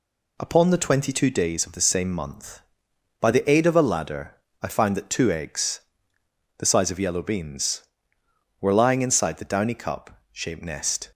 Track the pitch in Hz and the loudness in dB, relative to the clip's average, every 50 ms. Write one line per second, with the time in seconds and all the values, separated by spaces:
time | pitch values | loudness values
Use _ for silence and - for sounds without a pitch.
0 | _ _ _ _ _ _ _ _ - - - 165 170 180 180 170 - - 139 135 | _ _ _ _ _ _ _ _ -10 2 4 4 6 6 4 2 2 2 2 2
1 | 139 - 135 - 147 131 - - 87 82 82 82 - - - - - - - 92 | 2 -2 -2 0 0 0 2 0 -2 0 -2 -4 -6 -6 -4 -2 0 0 0 0
2 | 92 92 90 82 73 71 69 - - - - - _ _ _ _ _ _ _ _ | -2 -2 -4 -4 -6 -8 -10 -14 -18 -18 -20 -20 _ _ _ _ _ _ _ _
3 | _ _ _ _ - 113 110 127 - 143 143 160 160 170 160 170 156 120 90 80 | _ _ _ _ 2 4 4 4 4 4 2 4 4 4 4 4 4 4 0 -2
4 | 76 71 73 71 73 80 _ _ _ _ _ _ - 101 - - 110 101 101 92 | -4 -6 -8 -10 -10 -14 _ _ _ _ _ _ -10 -4 0 0 2 2 0 -2
5 | - _ - - 131 104 85 80 76 - _ - - - - - _ _ _ _ | -4 _ 0 2 2 2 2 0 -6 -8 _ -6 -4 -4 -6 -8 _ _ _ _
6 | _ _ _ _ _ _ _ _ _ _ _ - - - - 107 95 92 92 87 | _ _ _ _ _ _ _ _ _ _ _ -6 -2 2 2 2 2 0 -2 -2
7 | 98 90 87 87 85 - 110 95 82 76 71 67 - - - - _ _ _ _ | -4 -2 -2 -4 -4 -4 -4 -4 -6 -10 -10 -8 -6 -6 -6 -8 _ _ _ _
8 | _ _ _ _ _ _ _ _ _ _ _ _ - 98 98 107 117 127 127 131 | _ _ _ _ _ _ _ _ _ _ _ _ 0 2 4 4 4 4 2 0
9 | 127 127 127 - 104 82 80 - 104 - 101 98 104 117 117 - - - 71 - | 0 0 0 0 0 -2 -4 -6 -8 -4 -2 -2 -2 -2 -4 -6 -6 -8 -8 -8
10 | - - - _ _ _ _ - - - 85 - 85 85 76 71 - - - - | -12 -20 -20 _ _ _ _ -12 -10 -10 -10 -10 -10 -10 -10 -6 -6 -6 -6 -6
11 | - - - | -8 -12 -16